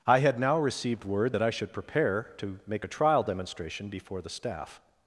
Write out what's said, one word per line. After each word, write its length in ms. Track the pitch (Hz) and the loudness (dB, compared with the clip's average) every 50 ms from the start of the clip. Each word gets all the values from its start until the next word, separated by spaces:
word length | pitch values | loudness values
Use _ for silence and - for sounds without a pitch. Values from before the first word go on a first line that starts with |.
| _ | _
I 120 | - 123 131 | 6 6 8
had 200 | 143 143 127 120 | 6 4 4 4
now 180 | 131 135 151 | 2 2 4
received 460 | 165 151 131 110 - - 123 117 104 - | 4 2 0 0 -2 -2 -2 -2 -2 -2
word 300 | 98 98 101 110 127 110 | -2 0 2 2 2 2
that 80 | 101 | 2
I 80 | 110 117 | 2 2
should 240 | 110 - 113 - - | 0 -2 -6 -6 -6
prepare 600 | 104 - - - 147 156 110 95 107 - - - | -10 -10 -2 0 2 2 2 2 0 -2 -6 -10
to 220 | - - 98 95 95 - | -8 -8 -8 -8 -10 -8
make 200 | 104 107 104 - | -6 -6 -6 -6
a 40 | |
trial 360 | 92 - - 151 156 156 131 107 | -8 -2 2 2 4 4 4 2
demonstration 680 | - 92 92 92 - - - 85 80 - - 101 104 | 0 -2 -4 -6 -8 -8 -10 -10 -8 -8 -8 -10 -8
before 320 | 98 92 - - 98 92 | -10 -10 -10 -8 -10 -8
the 80 | 87 101 | -8 -8
Staff. 500 | - - - 123 95 78 - - - - _ _ _ _ _ | -12 -8 -8 -8 -8 -8 -10 -12 -14 -20 _ _ _ _ _